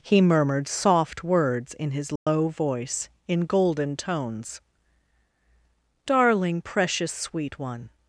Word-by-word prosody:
He 200 -2 +5
murmured 145 -6 +4
soft 170 0 +2
words 145 -8 0
in 150 -2 -5
his 145 +2 -6
low 155 +1 0
voice, 140 -6 -3 0.2
in 175 -1 0
golden 165 -5 +1
tones. 130 - -6 1.5
"Darling 215 -10 +3
precious 175 -4 0
sweet 150 -4 -6
one!" 120 -3 -9
155 Hz, 110 wpm, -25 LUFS, 140-175 Hz, 1.5 s, He